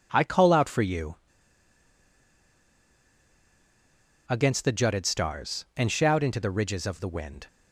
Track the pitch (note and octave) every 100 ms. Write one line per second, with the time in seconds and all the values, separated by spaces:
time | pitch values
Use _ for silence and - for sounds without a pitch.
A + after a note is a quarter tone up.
0 | _ B2 D3+ - F3+ E3 C#3 - G2+ F2
1 | D#2 - _ _ _ _ _ _ _ _
2 | _ _ _ _ _ _ _ _ _ _
3 | _ _ _ _ _ _ _ _ _ _
4 | _ _ - B2 C#3 B2+ - G#2+ A#2+ G2+
5 | F2 - E2 D2 C2+ - - - A#2 -
6 | D#3 D#3 C#3+ A#2 G2+ F#2+ G2+ F#2+ G2 F2
7 | G2 E2+ D2+ C#2+ - _ _